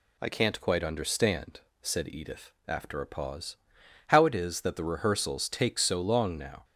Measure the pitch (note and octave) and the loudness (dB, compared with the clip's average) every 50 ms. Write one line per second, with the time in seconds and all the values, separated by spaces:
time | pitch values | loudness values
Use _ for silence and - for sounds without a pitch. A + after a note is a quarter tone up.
0 | _ _ _ _ - - - - A2+ G#2+ - - - - F2+ E2+ E2 D#2+ D#2+ D2 | _ _ _ _ -6 -6 0 0 0 0 0 -2 -2 0 0 0 0 -2 -4 -4
1 | C#2+ - - - A#2 G#2+ F2 D#2 - - - - _ _ _ _ - - - F2 | -4 -4 2 2 4 4 4 0 -4 -10 -16 -20 _ _ _ _ -8 -4 -4 -4
2 | D#2+ E2 - D2+ D#2 - C2 - - - _ _ _ - D2 D2+ - - - D2 | -4 -4 -8 -10 -10 -10 -10 -12 -14 -20 _ _ _ -6 -6 -6 -6 -6 -6 -6
3 | C#2+ - - D#2+ C#2+ C2+ C#2 D#2+ - - - _ _ _ _ - - - - - | -6 -6 -6 -6 -6 -6 -6 -8 -10 -12 -12 _ _ _ _ -20 -20 -20 -20 -20
4 | _ - D3+ D3+ D#3+ D#3+ - F#2 F2 F2 E2+ - - F#2 - - E2 E2 E2 - | _ 6 8 8 8 6 4 0 -2 -2 -4 -2 -2 -2 -2 0 -2 -2 -2 2
5 | - G#2+ G2+ - - D#2+ C#2 C2+ - - - - B2+ A#2 - - - - F#2+ F2+ | 2 2 2 2 0 -2 -2 -4 -4 -6 0 0 0 0 2 0 0 2 2 0
6 | F2+ G2 A2+ A#2+ A2+ F#2+ E2+ D2+ C2+ C2+ - - - _ _ | 2 2 2 2 2 0 -2 -4 -8 -10 -12 -16 -20 _ _